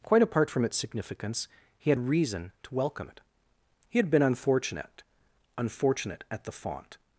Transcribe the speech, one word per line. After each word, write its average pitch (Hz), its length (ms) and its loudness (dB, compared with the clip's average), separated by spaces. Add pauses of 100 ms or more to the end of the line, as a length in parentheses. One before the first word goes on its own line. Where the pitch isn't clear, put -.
Quite 226 200 6
apart 156 260 2
from 123 160 0
its - 120 -4
significance, - 680 -8 (300)
he - 140 0
had 131 80 2
reason 123 560 -2 (100)
to - 120 -14
welcome 131 340 -4
it. - 140 -20 (680)
He 233 100 0
had 196 120 2
been 147 120 6
unfortunate 127 800 0 (560)
unfortunate 120 640 -2 (100)
at 104 100 -10
the - 80 -8
font. - 460 -12 (220)